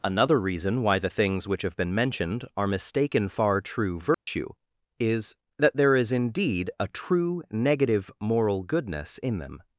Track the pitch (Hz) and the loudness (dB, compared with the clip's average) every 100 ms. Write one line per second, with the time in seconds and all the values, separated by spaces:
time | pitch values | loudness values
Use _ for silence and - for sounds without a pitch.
0 | 98 95 135 143 95 87 95 120 107 95 | -2 2 4 4 2 -2 0 0 2 2
1 | 95 - 101 95 98 95 95 - 87 98 | 0 0 0 0 -2 -2 -4 -4 -2 0
2 | 127 - 85 117 - - 101 98 - 135 | -2 -2 -4 -4 -6 -4 -2 -2 -2 -2
3 | 143 127 98 - 104 98 - - 101 85 | 0 0 0 0 2 2 0 -4 -2 -2
4 | 87 160 - - - - _ _ _ _ | -2 -2 -2 -6 -6 -12 _ _ _ _
5 | 113 113 110 - _ - 143 135 139 131 | -2 0 -4 -8 _ 2 2 4 4 4
6 | 113 127 120 113 185 92 82 - 98 - | 2 0 0 0 0 0 -4 -4 -6 -6
7 | - 180 175 175 - 110 127 147 127 107 | 0 0 2 -4 -4 -2 0 2 2 2
8 | 98 - 107 113 110 98 92 170 117 76 | 0 -6 0 2 2 0 -2 -4 -4 -8
9 | 73 - 131 101 69 71 _ | -8 -6 -4 -4 -6 -14 _